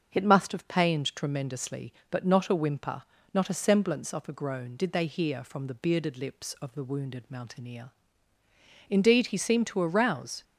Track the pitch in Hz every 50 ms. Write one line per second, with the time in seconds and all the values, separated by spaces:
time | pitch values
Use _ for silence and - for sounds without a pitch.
0 | _ _ - 202 190 208 196 196 - - - 180 - _ - 185 175 170 165 151
1 | 139 - _ - - 147 143 143 135 131 127 123 - - 131 127 123 120 _ _
2 | _ _ - - - 185 185 190 185 - 202 165 151 147 147 135 - 143 135 135
3 | - _ _ _ _ _ - 190 185 - 180 - - - 208 208 190 185 156 135
4 | - - - 160 - - 143 - 147 139 131 127 123 123 123 127 190 175 - 175
5 | 170 151 - - 170 151 135 123 123 - - 139 135 131 127 113 - 170 170 170
6 | 156 156 127 127 139 131 - _ - - - _ 147 135 _ 147 135 123 139 143
7 | 139 131 120 123 117 _ 131 123 120 107 - - 120 120 120 117 120 131 _ _
8 | _ _ _ _ _ _ _ _ _ _ _ _ _ _ - - - _ 208 196
9 | 190 226 233 247 151 - - 185 - - 226 233 220 - - 196 175 165 165 208
10 | 240 240 160 123 127 120 - - _ _ _